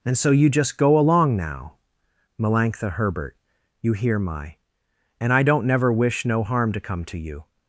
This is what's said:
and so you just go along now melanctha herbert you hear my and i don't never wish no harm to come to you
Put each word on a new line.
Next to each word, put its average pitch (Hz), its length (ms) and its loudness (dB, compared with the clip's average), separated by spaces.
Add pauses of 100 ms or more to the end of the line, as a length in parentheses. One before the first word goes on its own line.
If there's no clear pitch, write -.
and 127 120 0
so 147 140 2
you 143 180 6
just 139 280 0
go 147 200 4
along 151 400 4
now 78 360 -8 (680)
melanctha 110 540 0
herbert 87 420 -4 (460)
you 113 120 0
hear 110 240 -2
my 80 380 -6 (640)
and 117 120 -2
i 131 120 4
don't 135 240 2
never 127 260 2
wish 117 320 -2
no 113 180 0
harm 117 300 -2
to 101 80 -6
come 87 260 -8
to 92 120 -12
you 78 260 -10 (240)